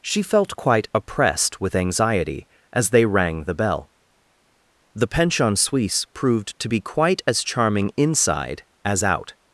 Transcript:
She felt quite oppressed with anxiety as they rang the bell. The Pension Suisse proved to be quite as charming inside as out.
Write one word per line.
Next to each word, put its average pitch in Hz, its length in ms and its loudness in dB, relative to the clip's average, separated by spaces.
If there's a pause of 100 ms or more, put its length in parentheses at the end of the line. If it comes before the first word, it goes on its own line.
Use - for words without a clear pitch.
She - 220 -2
felt 202 320 0
quite 113 380 2
oppressed - 680 0
with 95 140 -2
anxiety 90 720 0 (260)
as 120 160 0
they 117 160 6
rang 90 380 0
the 87 100 -4
bell. 82 380 -2 (1040)
The 117 120 0
Pension 151 480 0
Suisse - 580 0
proved 117 460 -2
to - 80 -8
be 113 140 0
quite 170 480 -2
as 120 160 -2
charming 104 520 0
inside 78 680 0 (200)
as 101 200 0
out. 90 300 -2 (200)